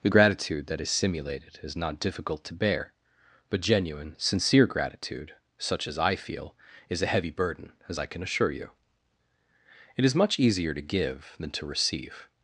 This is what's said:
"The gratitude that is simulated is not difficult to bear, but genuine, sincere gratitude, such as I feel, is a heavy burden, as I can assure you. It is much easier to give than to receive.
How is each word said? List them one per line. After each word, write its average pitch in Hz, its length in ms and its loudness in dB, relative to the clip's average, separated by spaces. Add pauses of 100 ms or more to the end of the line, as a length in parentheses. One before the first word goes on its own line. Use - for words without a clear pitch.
"The 107 60 4
gratitude 98 640 4
that 78 120 -4
is 76 100 -6
simulated 71 720 -4
is 76 120 -10
not 78 240 -4
difficult 80 460 -4
to - 100 -12
bear, 87 380 0 (560)
but 98 140 -2
genuine, 80 560 0
sincere 117 480 6
gratitude, - 680 -6 (240)
such - 320 -4
as 76 100 -6
I 87 180 2
feel, 80 380 -10 (360)
is 85 100 -2
a - 120 2
heavy 82 180 0
burden, 85 420 -4 (160)
as 76 100 -6
I 73 100 -4
can 85 160 -10
assure - 280 0
you. - 200 -10 (1300)
It 131 80 2
is 131 100 4
much 190 260 2
easier 92 340 2
to 73 80 -6
give 73 560 -4
than 76 120 -6
to - 160 -8
receive. 69 600 -6 (160)